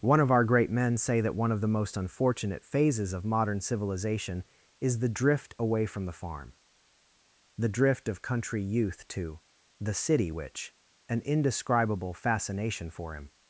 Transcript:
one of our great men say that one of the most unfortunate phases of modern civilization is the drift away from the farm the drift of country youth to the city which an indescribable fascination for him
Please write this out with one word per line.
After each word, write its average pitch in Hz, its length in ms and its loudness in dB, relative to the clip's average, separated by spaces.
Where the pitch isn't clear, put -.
one 139 180 6
of 135 120 4
our 123 120 8
great 117 280 4
men 120 260 2
say 117 240 2
that 107 140 0
one 113 160 2
of 104 100 0
the 110 60 2
most 107 280 0
unfortunate 104 680 -2
phases 123 480 0
of 90 100 -6
modern 107 380 0
civilization 101 800 -4
is 123 220 0
the 123 80 0
drift 135 500 0
away 113 280 0
from 98 180 -6
the 87 80 -6
farm 71 400 -10
the 113 100 0
drift 123 400 2
of 101 160 -6
country 113 400 -4
youth 101 460 -2
to 80 320 -6
the 104 120 -2
city 113 380 0
which 78 460 -10
an 113 140 -2
indescribable 117 880 0
fascination 101 800 -4
for 82 240 -10
him 73 160 -14